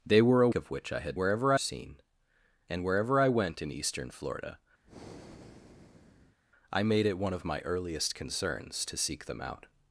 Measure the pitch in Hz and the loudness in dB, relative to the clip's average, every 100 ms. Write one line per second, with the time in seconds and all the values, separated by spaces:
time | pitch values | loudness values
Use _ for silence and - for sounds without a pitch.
0 | - 110 117 127 123 101 - 69 - - | 6 6 8 8 6 4 -4 -8 -6 -6
1 | 85 90 92 110 135 139 - 65 69 69 | -6 -2 0 2 2 2 0 -8 -14 -18
2 | _ _ _ _ _ _ _ 85 90 95 | _ _ _ _ _ _ _ -4 0 0
3 | 113 135 135 117 95 80 78 64 - - | 2 4 4 4 0 -2 -8 -4 -6 -6
4 | 64 - 67 - - - _ _ _ - | -10 -8 -8 -6 -8 -14 _ _ _ -18
5 | - - - - - - - - - - | -16 -16 -18 -20 -20 -20 -20 -20 -20 -20
6 | - - _ _ _ _ _ 92 107 107 | -20 -20 _ _ _ _ _ 0 4 4
7 | 104 92 98 90 85 73 - 90 90 78 | 4 2 -2 -2 -4 -4 -2 -4 -4 -4
8 | - - 71 - 92 58 - - - - | -4 -6 -8 -4 -4 -4 -8 -10 -8 -4
9 | - 71 - 60 - - - _ _ | -4 -6 -10 -10 -8 -10 -16 _ _